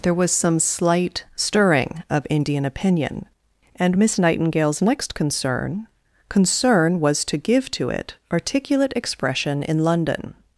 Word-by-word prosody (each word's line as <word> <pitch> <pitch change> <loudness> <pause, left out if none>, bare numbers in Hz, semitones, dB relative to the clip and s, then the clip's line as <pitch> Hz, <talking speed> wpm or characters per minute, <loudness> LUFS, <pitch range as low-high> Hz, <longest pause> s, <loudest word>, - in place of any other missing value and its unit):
There 175 - +1
was 180 -1 +1
some 170 -2 +3
slight 175 +2 +1
stirring 170 -6 +2
of 150 -3 -1
Indian 145 -2 -1
opinion, 165 +1 -2 0.5
and 180 +1 +1
Miss 220 +2 +3
Nightingale's 160 -4 +1
next 235 +9 0
concern 150 - -3 0.4
concern 185 -3 +3
was 145 0 +2
to 160 - -3
give 235 - 0
to - - -3
it - - -7 0.2
articulate 275 - 0
expression 145 - -2
in 160 -1 -1
London. 165 -3 -1
170 Hz, 130 wpm, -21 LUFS, 150-195 Hz, 0.5 s, some